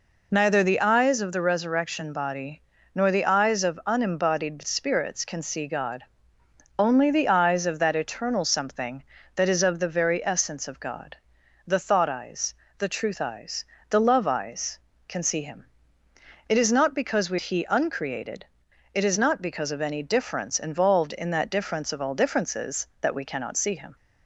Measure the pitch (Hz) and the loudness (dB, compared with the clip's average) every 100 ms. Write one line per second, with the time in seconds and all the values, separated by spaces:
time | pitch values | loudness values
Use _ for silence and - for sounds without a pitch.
0 | _ _ _ 202 208 202 185 190 208 233 | _ _ _ 4 6 6 4 2 4 4
1 | 262 254 196 180 175 175 165 165 170 - | 4 2 -2 0 0 0 -2 -4 -4 -8
2 | 156 147 139 139 135 156 _ _ _ 185 | -6 -4 -4 -6 -10 -14 _ _ _ 0
3 | 196 190 - 196 214 214 185 160 - 240 | 2 2 2 4 4 2 0 -2 -2 0
4 | 220 165 165 156 151 151 - - 277 202 | 0 0 0 0 -2 -6 -6 -4 0 -2
5 | 143 - - 170 - 165 147 151 127 123 | -2 -8 -8 -6 -6 -6 -4 -4 -4 -8
6 | - _ _ _ _ _ _ - 214 254 | -14 _ _ _ _ _ _ 0 4 6
7 | 285 302 285 185 175 180 175 156 160 160 | 6 4 4 4 4 4 0 0 0 0
8 | 156 - 240 233 160 156 135 - 120 135 | -4 -6 -2 -2 0 -2 -4 -6 -8 -8
9 | - - - - 185 180 185 170 175 170 | -16 -20 -8 0 2 4 2 0 -2 2
10 | 170 175 202 180 - 147 - 131 135 120 | 2 0 0 -2 -2 -6 -10 -8 -10 -10
11 | - - _ _ _ _ - 185 - 196 | -14 -20 _ _ _ _ -2 -2 4 4
12 | 156 127 120 - - - _ _ 196 - | 4 0 -8 -8 -8 -8 _ _ -6 -2
13 | 220 185 135 110 - - - - _ 214 | -4 -2 -6 -6 -10 -12 -12 -20 _ 4
14 | 226 254 170 123 98 - - - _ _ | 6 4 4 0 -2 -8 -10 -10 _ _
15 | - 180 165 160 143 - - _ _ _ | -8 -4 -2 -4 -8 -14 -20 _ _ _
16 | _ _ - - _ 226 220 240 302 285 | _ _ -20 -20 _ 2 4 4 4 0
17 | - 214 175 180 - 180 - 214 320 - | -2 -2 0 -4 -2 -4 0 0 0 -2
18 | 143 117 117 - - _ _ _ _ 196 | -4 -4 -8 -12 -16 _ _ _ _ -2
19 | 202 190 262 311 180 - 147 147 151 147 | 0 2 2 0 -4 -6 -6 -2 -4 -4
20 | 147 175 - 139 107 - 160 156 190 190 | 0 0 0 -6 -4 -6 -4 2 4 4
21 | 151 - 170 165 - 196 - 160 147 143 | 2 -4 -2 -2 0 -2 -2 -6 -6 -6
22 | 139 135 269 - 165 110 117 - - _ | -4 0 0 0 -2 -6 -6 -8 -10 _
23 | 160 143 139 139 120 - 208 165 127 - | -2 -2 -6 -6 -4 -4 -4 -6 -10 -20
24 | _ _ | _ _